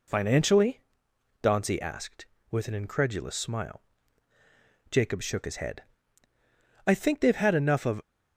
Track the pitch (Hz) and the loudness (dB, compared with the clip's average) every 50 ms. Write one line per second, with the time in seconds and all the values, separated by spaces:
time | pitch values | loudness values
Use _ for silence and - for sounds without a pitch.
0 | _ _ - 104 98 104 123 151 160 - 196 202 202 240 262 _ _ _ _ _ | _ _ -2 -2 2 4 4 4 4 6 4 4 4 4 0 _ _ _ _ _
1 | _ _ _ _ _ _ _ _ - 110 104 107 101 - 98 - - 82 - - | _ _ _ _ _ _ _ _ 2 2 2 2 0 -2 -4 -4 -4 -8 -8 -10
2 | - - _ - - _ _ _ _ _ - 117 110 - 110 104 104 - - - | -14 -16 _ -18 -20 _ _ _ _ _ -4 -4 -4 -4 -6 -8 -8 -6 -2 -2
3 | 143 127 110 87 62 64 - - - - 113 113 92 - - - _ _ _ _ | -2 0 -2 -6 -6 -6 -8 -8 -6 -6 -6 -6 -6 -8 -12 -18 _ _ _ _
4 | _ _ _ _ _ _ _ _ _ _ _ _ _ _ _ _ _ _ - 135 | _ _ _ _ _ _ _ _ _ _ _ _ _ _ _ _ _ _ 0 0
5 | 113 - - 90 - - - 95 - 82 - - 78 58 - - - _ _ _ | 2 2 -4 -6 -6 -6 -6 -6 -6 -8 -8 -8 -8 -10 -10 -12 -20 _ _ _
6 | _ _ _ _ _ _ _ _ _ _ _ _ _ _ _ _ _ - 190 - | _ _ _ _ _ _ _ _ _ _ _ _ _ _ _ _ _ 0 0 2
7 | - 294 302 - - 254 - - 202 214 180 151 143 147 147 135 - 123 107 104 | 2 -2 0 4 2 2 2 4 2 2 2 4 4 4 2 2 0 -2 -4 -4
8 | - _ _ _ _ _ _ | -8 _ _ _ _ _ _